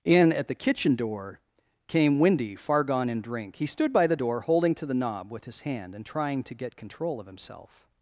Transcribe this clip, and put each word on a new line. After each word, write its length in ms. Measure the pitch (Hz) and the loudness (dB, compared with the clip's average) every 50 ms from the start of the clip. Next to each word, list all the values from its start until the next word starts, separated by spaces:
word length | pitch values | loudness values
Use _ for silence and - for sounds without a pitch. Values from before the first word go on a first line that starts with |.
| _ | _
In 300 | 139 165 180 170 165 156 | 6 6 8 8 6 4
at 140 | 135 135 | 2 -4
the 80 | - 135 | -6 -8
kitchen 400 | _ - 269 269 - - 165 131 | _ 0 -2 0 2 2 2 2
door 460 | 117 120 110 107 101 95 98 - _ _ _ _ _ _ _ _ _ _ | 2 0 -4 -4 -8 -10 -12 -16 _ _ _ _ _ _ _ _ _ _
came 320 | - - 165 151 147 143 139 | -2 2 4 4 4 4 6
Windy, 360 | 160 190 196 143 117 104 98 | 6 6 4 4 0 -4 -8
far 280 | - - - 147 147 147 | -10 -2 0 2 2 2
gone 260 | 135 135 127 127 120 | 2 0 0 0 -2
in 120 | 117 113 | -2 -4
drink. 360 | 104 113 120 117 107 98 - | -6 -6 -6 -6 -8 -10 -6
He 80 | - 151 | -6 -6
stood 280 | 147 - - 208 202 - | -6 -2 -2 -4 2 4
by 140 | 196 170 | 4 4
the 80 | 160 | 4
door 300 | 165 147 127 117 120 120 | 2 0 0 -4 -4 -4
holding 320 | 110 - 165 170 170 170 160 | 0 2 2 2 4 2 0
to 100 | - 160 | -2 -2
the 80 | 143 131 | -2 -2
knob 380 | 127 127 117 104 98 92 104 | 0 0 -2 -4 -6 -10 -10
with 120 | 117 107 - | -14 -14 -12
his 160 | - 117 - | -14 -16 -10
hand 340 | - 147 135 113 95 90 95 | -8 -8 -8 -8 -10 -12 -12
and 100 | 104 110 | -14 -14
trying 400 | - - 156 151 143 139 135 120 | -8 -6 -4 -4 -2 -4 -4 -6
to 100 | - 127 | -8 -10
get 220 | 113 127 120 _ | -10 -12 -12 _
control 420 | - - 101 - - 135 - 147 113 | -14 -18 -18 -10 -8 -6 -6 -6 -8
of 80 | 98 | -10
himself. 640 | 98 95 95 - - 104 85 - _ _ _ _ _ _ _ | -14 -16 -16 -16 -16 -16 -18 -20 _ _ _ _ _ _ _